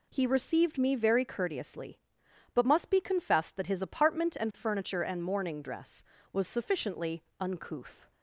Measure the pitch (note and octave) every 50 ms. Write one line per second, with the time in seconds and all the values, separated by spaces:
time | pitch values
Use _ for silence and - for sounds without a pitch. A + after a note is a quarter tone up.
0 | _ _ - - C4 A#3 C4 C4 - - D#4+ D#4+ E4+ D#4+ - C4 B3+ C4 C4+ A#3+
1 | G#3+ A3 A3+ B3 B3+ - - - F#3 E3+ D#3 B2 D3 - - D#3 C3+ A2+ - _
2 | _ _ _ _ _ _ _ - _ _ _ A#3+ A#3 B3+ D4 F4 - - F#4+ F#4+
3 | - - F#4+ F4+ - - F#3 D#3+ E3 - - - F#3+ E3 G3 F3 F#3 - - -
4 | D4+ D#4 - D#4+ E4+ E4+ - - A3+ A3 - - - A3+ G#3 G3+ F#3 - - F3+
5 | D#3+ - F#3 F3 E3+ F#3 G3 G3+ F#3+ F3 D3+ D3+ C#3+ C3+ A#2+ G2+ - - - -
6 | - _ - - _ _ - G3 F#3 - - A#3+ - - - - - G#3 F3+ -
7 | E3+ E3 E3 D#3+ _ _ _ _ F#3+ F#3 F#3+ E3 - - E3+ C#3 A#2+ - - -
8 | - _ _ _